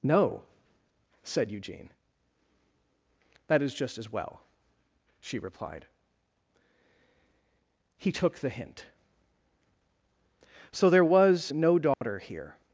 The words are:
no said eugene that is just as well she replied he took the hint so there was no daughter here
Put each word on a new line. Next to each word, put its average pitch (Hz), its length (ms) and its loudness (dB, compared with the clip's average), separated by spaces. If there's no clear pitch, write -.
no 156 400 0
said 113 280 -4
eugene - 400 -16
that 151 140 2
is 139 120 -4
just - 240 -8
as 110 140 -12
well - 320 -10
she - 200 -10
replied 85 480 -14
he - 140 -2
took - 280 -2
the 135 120 -6
hint 98 360 -14
so 185 180 4
there 180 140 6
was 180 480 4
no 165 300 2
daughter 135 400 -2
here 78 380 -14